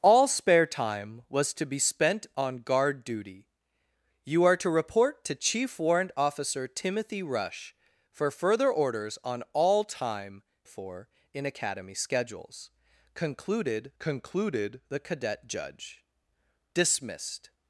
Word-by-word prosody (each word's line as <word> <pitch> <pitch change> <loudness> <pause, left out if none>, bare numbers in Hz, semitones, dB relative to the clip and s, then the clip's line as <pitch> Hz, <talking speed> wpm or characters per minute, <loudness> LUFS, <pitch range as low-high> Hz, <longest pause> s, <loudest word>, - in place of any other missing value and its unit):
All 235 +8 +10
spare 180 -11 +6
time 110 -3 -5
was 140 +1 +1
to 160 - -4
be 140 -1 -5
spent 160 +8 +3
on 130 -1 -2
guard 130 +2 +1
duty. 105 -5 -10 0.7
"You 165 +5 +3
are 180 +1 +8
to 180 +1 -1
report 230 - +2
to - - -3
Chief 245 +3 0
Warrant 175 +3 +2
Officer 145 -2 -1
Timothy 200 +8 -4
Rush 150 -9 -5 0.4
for 145 -1 -1
further 225 - +3
orders 110 - -1
on 125 -1 -5
all 190 +7 +5
time 100 - -7 0.2
for 95 +2 -13 0.2
in 140 0 -6
Academy 95 -8 -6
schedules," 120 +2 -4 0.4
concluded 155 - -3
concluded 140 - -3
the 140 - -4
cadet - - -6
judge. - - -9 0.7
"Dismissed." - - +1
145 Hz, 120 wpm, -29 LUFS, 120-185 Hz, 0.7 s, All